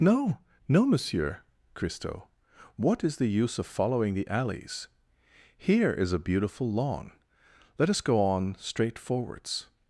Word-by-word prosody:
"No, 205 Hz, -, +5 dB, 0.3 s
no, 185 Hz, -, +6 dB
monsieur," 265 Hz, -, +1 dB, 0.3 s
Cristo. -, -, -6 dB, 0.5 s
"What 225 Hz, -3 st, +2 dB
is 155 Hz, -3 st, 0 dB
the 125 Hz, -, +2 dB
use 115 Hz, +3 st, +1 dB
of -, -, -4 dB
following 110 Hz, -6 st, +1 dB
the 100 Hz, -, -2 dB
alleys? -, -, -4 dB, 0.7 s
Here 205 Hz, -1 st, +4 dB
is 95 Hz, -2 st, 0 dB
a 90 Hz, -, +2 dB
beautiful 100 Hz, -, -1 dB
lawn; 120 Hz, +6 st, -2 dB, 0.7 s
let -, -, +4 dB
us 205 Hz, -, +2 dB
go 115 Hz, -6 st, +4 dB
on 95 Hz, -1 st, +1 dB
straight 115 Hz, 0 st, -2 dB
forwards." 125 Hz, -2 st, -4 dB
120 Hz, 140 wpm, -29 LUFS, -, 0.7 s, no